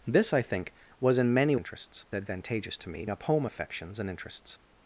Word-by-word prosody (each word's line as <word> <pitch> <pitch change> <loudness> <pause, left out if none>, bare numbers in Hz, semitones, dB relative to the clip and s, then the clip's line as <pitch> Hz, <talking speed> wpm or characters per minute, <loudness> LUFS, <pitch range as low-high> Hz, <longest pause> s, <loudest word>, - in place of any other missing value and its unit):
This, 215 -5 +6
I 140 - +6
think, 95 -6 -4 0.3
was 130 -1 +6
in 120 -1 +5
many 140 +3 +6
interests 125 - -6
advantageous 100 +2 -4
to - - -10
me - - -8
up 100 - -5
home 155 -2 +3
affections 90 +7 -6
and 100 -3 -3
interests. 90 - -8
115 Hz, 185 wpm, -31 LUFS, 100-130 Hz, 0.3 s, This